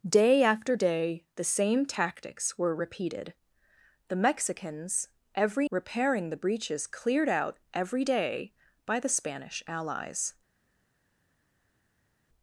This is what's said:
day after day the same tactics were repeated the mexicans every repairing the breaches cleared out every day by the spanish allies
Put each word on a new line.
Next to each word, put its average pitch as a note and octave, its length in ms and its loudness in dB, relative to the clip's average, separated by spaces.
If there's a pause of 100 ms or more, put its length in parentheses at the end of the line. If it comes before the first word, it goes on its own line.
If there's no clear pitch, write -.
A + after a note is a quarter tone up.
day A#3 340 8
after A3 340 4
day E3 500 0 (100)
the F3+ 80 -4
same A3 420 2
tactics - 720 -4
were F3 160 0
repeated E3+ 640 -6 (720)
the F#3 80 -2
mexicans F#3 920 -2 (260)
every G#3+ 360 2
repairing G#3+ 580 0
the - 80 -6
breaches F#3 480 -2
cleared C#4 420 0
out D#3 300 0 (160)
every F#3+ 300 0
day G3+ 500 -2 (320)
by A3+ 140 0
the C4 100 -2
spanish C#3 560 -4
allies - 720 -6 (2000)